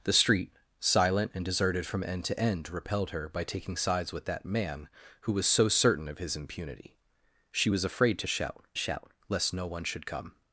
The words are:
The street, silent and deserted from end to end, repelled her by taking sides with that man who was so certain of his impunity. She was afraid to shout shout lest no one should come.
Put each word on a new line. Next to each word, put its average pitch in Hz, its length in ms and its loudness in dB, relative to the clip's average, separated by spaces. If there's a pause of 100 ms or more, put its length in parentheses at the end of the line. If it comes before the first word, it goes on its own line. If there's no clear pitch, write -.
The - 100 2
street, - 380 4 (280)
silent 98 540 2
and 95 120 -6
deserted 90 400 0
from 95 180 -2
end 90 220 -4
to - 140 -2
end, 98 300 0
repelled 92 420 -2
her 78 180 -4
by - 140 -4
taking 92 340 -4
sides 90 340 0
with 82 140 -8
that 85 200 -4
man 82 440 -2 (320)
who - 100 -2
was 98 140 2
so - 220 6
certain 80 400 4
of 73 100 -8
his 87 180 -4
impunity. 73 640 -10 (540)
She - 180 2
was 98 160 2
afraid 110 360 2
to - 80 -4
shout - 360 -4 (120)
shout - 340 -4 (180)
lest - 260 0
no 92 120 -2
one 85 180 -6
should - 220 -6
come. 73 280 -8 (180)